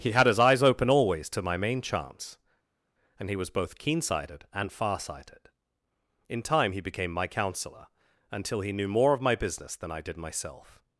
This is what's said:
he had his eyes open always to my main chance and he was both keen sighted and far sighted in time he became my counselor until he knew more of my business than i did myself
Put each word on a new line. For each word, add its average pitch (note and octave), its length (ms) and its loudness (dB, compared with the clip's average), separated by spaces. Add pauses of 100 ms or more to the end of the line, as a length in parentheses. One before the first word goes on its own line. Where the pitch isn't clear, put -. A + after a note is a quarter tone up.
he A#2 120 -2
had B2 120 8
his A2 140 6
eyes B2+ 240 6
open B2+ 260 6
always G#2+ 400 2
to G2+ 140 -4
my F2 140 -2
main A2 220 -2
chance - 600 -8 (800)
and G2 120 -8
he G2+ 80 -2
was F2+ 120 -4
both - 280 -4
keen D#3 240 -2
sighted D2+ 500 -4
and G2 180 -4
far G2+ 300 -2
sighted - 480 -14 (800)
in A#2 140 -6
time B2+ 320 0
he G2 80 -6
became F2+ 300 -4
my F2+ 140 -2
counselor - 600 -6 (440)
until G2+ 300 -4
he G2 140 -4
knew G2 160 -2
more B2+ 240 4
of B2 80 -2
my B2+ 120 2
business F2+ 440 -6
than E2 140 -10
i D#2+ 100 -8
did E2 160 -10
myself - 680 -12 (160)